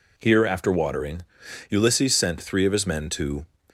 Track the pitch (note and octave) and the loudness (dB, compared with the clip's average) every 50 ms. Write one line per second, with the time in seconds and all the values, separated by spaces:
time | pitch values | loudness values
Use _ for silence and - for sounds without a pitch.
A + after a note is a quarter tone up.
0 | _ _ _ _ - A2+ A2+ A2 A2 G2 F#2+ F#2 - G#2 F#2 E2+ D#2 C#2+ C#2 C2+ | _ _ _ _ 2 4 6 6 4 2 -2 0 0 0 0 2 0 -2 -2 -4
1 | C#2 C#2+ D#2 F2 F2+ _ _ _ - - - - - _ G#2+ G2+ A2 A#2+ A#2+ - | -6 -6 -8 -10 -12 _ _ _ -20 -18 -18 -18 -8 _ 2 4 4 4 4 2
2 | C3+ C3+ - - - F2+ D#2+ - - - - F#2+ F#2+ G2 G2 G#2 - F#2 D#2+ D#2 | 0 0 2 0 0 0 -2 -4 -8 -4 0 2 2 2 2 0 -2 -2 -4 -4
3 | D2+ D2 - - D2+ C#2+ C#2+ D2 D#2 _ _ _ _ _ | -6 -8 -6 -4 -4 -4 -4 -6 -10 _ _ _ _ _